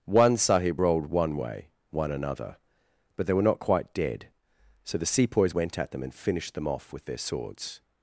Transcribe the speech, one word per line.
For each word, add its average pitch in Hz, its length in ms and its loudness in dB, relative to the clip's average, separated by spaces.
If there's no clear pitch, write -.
One 117 320 6
sahib 90 440 2
rolled 82 280 2
one 80 300 0
way, 57 340 -8
one 76 200 -2
another, 69 460 -6
but 90 100 -2
they 95 60 0
were 95 100 2
not 107 160 2
quite - 340 0
dead; 65 360 -4
so - 120 -6
the 82 80 -2
sepoys 101 500 2
went 85 260 -2
at 76 160 -4
them 67 100 -6
and 65 120 -8
finished - 420 -4
them 76 120 -4
off 69 240 -6
with 69 140 -14
their 62 120 -8
swords." - 640 -10